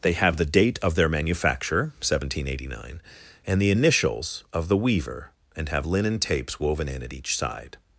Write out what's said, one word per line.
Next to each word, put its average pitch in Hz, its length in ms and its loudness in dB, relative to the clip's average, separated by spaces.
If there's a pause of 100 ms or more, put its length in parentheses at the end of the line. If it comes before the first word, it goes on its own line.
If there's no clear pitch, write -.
They 90 120 2
have 85 240 2
the 82 80 2
date 95 360 4
of 87 140 0
their 82 140 4
manufacture, 80 920 -2
seventeen 69 460 -2
eighty 65 300 -8
nine, 85 240 -14 (440)
and 95 160 2
the 101 80 6
initials 98 800 2
of 82 160 -2
the 98 100 6
weaver, 76 520 0 (260)
and 78 140 -4
have 76 200 -2
linen 104 340 0
tapes 69 420 -2
woven 76 260 0
in 65 160 -6
at 62 120 -10
each - 240 -6
side. - 400 -6 (220)